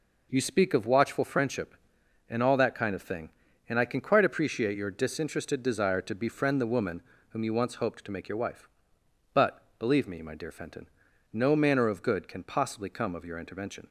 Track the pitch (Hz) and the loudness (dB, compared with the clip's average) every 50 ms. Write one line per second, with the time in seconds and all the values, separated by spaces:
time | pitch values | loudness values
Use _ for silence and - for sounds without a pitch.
0 | _ _ _ _ _ _ - 131 - - - 190 190 180 - 123 104 113 127 135 | _ _ _ _ _ _ -2 0 0 2 4 4 4 6 4 0 2 4 6 6
1 | 139 - - - 127 - - - 139 127 - - 80 - - _ _ _ _ _ | 6 4 2 -4 -4 0 0 0 0 0 -2 -6 -8 -8 -12 _ _ _ _ _
2 | _ _ _ _ _ _ 113 117 123 131 139 127 131 117 - - 117 107 95 87 | _ _ _ _ _ _ -2 0 4 4 6 6 4 2 2 -2 -2 -2 -2 -4
3 | - - 95 82 80 78 _ _ _ _ _ _ _ - 117 117 123 120 - 131 | -6 -8 -8 -8 -8 -14 _ _ _ _ _ _ _ -2 0 0 0 0 -2 -6
4 | - - 202 214 190 165 - - 156 131 - - 113 101 104 104 101 101 92 - | 0 4 4 6 6 4 2 0 -2 -2 0 -2 -2 -2 0 -2 -6 -6 -2 -2
5 | 135 123 - - - 110 - 156 - - 147 127 120 131 117 101 104 95 92 92 | -2 -2 -2 -4 -6 -4 -4 -6 -4 -4 -4 -2 0 -2 0 2 0 0 0 0
6 | - - 110 92 117 113 - - 139 139 143 135 123 110 120 123 104 90 82 90 | -2 -4 -6 -4 -4 -6 -2 -2 0 0 2 2 0 0 0 0 0 -2 -4 -8
7 | _ _ - _ _ _ - 110 110 110 110 117 123 117 - - 120 110 - - | _ _ -20 _ _ _ -6 -4 -2 0 0 0 -2 -2 -2 -4 -4 -4 -4 -6
8 | _ - 101 92 - - 104 110 120 95 - - - _ _ _ _ _ _ _ | _ -8 -8 -8 -6 -6 -6 -4 -4 -6 -6 -10 -20 _ _ _ _ _ _ _
9 | _ _ _ _ _ _ _ 135 123 - - - _ _ _ _ 113 120 147 143 | _ _ _ _ _ _ _ 4 4 4 2 -10 _ _ _ _ 0 2 2 2
10 | 113 107 87 82 80 78 76 73 - 82 - - 87 76 - - - _ _ _ | 2 -2 -8 -12 -10 -12 -12 -12 -12 -14 -12 -12 -14 -12 -12 -16 -18 _ _ _
11 | _ _ _ _ _ _ - 110 123 139 151 156 147 143 139 131 120 110 101 95 | _ _ _ _ _ _ -4 0 2 2 4 4 4 4 4 4 2 2 0 -2
12 | - 131 107 90 - - - 92 - - - 147 131 - - - 98 92 _ - | -2 -2 -2 -2 -4 -8 -12 -12 -12 -4 -2 -2 -2 -2 -4 -10 -10 -10 _ -4
13 | 120 98 87 82 82 85 82 82 80 - 82 90 101 101 - - - _ | -4 -4 -4 -8 -8 -10 -10 -10 -10 -10 -10 -10 -10 -10 -10 -14 -16 _